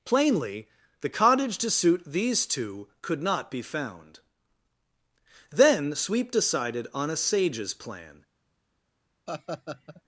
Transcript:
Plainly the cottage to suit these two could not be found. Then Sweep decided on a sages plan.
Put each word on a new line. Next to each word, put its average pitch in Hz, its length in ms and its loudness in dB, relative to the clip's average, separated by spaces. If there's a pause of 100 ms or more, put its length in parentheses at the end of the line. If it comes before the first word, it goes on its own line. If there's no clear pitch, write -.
Plainly 165 600 2 (340)
the 143 80 -4
cottage 254 500 4
to 226 120 -2
suit 175 340 2
these 202 400 0
two 104 440 -6 (120)
could 156 220 -4
not 175 260 -2
be 127 120 -6
found. 92 580 -8 (1300)
Then 151 440 6
Sweep 240 360 -2
decided 120 640 -2
on 143 160 -2
a 160 80 -4
sages 151 560 -2
plan. 82 440 -14 (1900)